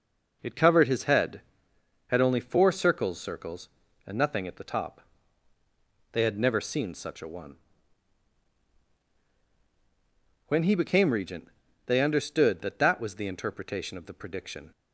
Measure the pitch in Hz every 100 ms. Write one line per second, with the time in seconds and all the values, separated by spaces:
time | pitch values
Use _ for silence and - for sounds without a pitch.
0 | _ _ _ _ 113 - 165 165 131 127
1 | - 135 82 - _ _ _ _ _ _
2 | _ 123 131 127 - 170 190 180 180 -
3 | 98 85 - 82 85 87 - _ _ _
4 | - 104 147 104 92 - - 113 80 -
5 | _ _ _ _ _ _ _ _ _ _
6 | _ 117 113 101 123 110 - 156 101 80
7 | - - 80 87 73 69 _ _ _ _
8 | _ _ _ _ _ _ _ _ _ _
9 | _ _ _ _ _ _ _ _ _ _
10 | _ _ _ _ _ 156 165 196 - 185
11 | 185 113 90 85 - _ _ _ - 127
12 | 143 151 - - 131 90 98 - 151 -
13 | 110 95 101 92 110 - - 101 - 92
14 | 80 85 95 90 - 76 73 _ _